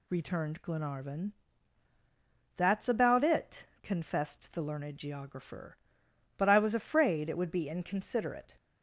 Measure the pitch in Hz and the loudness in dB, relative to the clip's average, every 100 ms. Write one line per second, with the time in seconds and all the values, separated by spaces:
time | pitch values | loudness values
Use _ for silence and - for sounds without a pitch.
0 | _ 180 - 175 156 156 - 160 151 139 | _ -4 0 -2 -2 -4 -4 -4 -4 -6
1 | 139 147 202 - _ _ _ _ _ _ | -8 -6 -8 -8 _ _ _ _ _ _
2 | _ _ _ _ _ - 180 214 - 226 | _ _ _ _ _ 0 2 2 0 4
3 | 247 247 302 302 - - - _ - 175 | 6 6 4 2 0 -18 -20 _ -4 -4
4 | 160 151 147 - - - 151 151 147 143 | 0 -2 -2 -8 -10 -6 -6 -6 -8 -8
5 | 143 143 139 143 - - - - _ _ | -10 -8 -10 -14 -14 -14 -14 -20 _ _
6 | _ _ _ - 202 208 214 220 - 302 | _ _ _ 0 6 6 6 -2 2 4
7 | 262 156 151 170 175 180 147 170 180 196 | 4 2 -2 -2 -2 -2 -2 -6 -4 -6
8 | - 233 165 - - - _ _ | -2 -4 -4 -8 -14 -20 _ _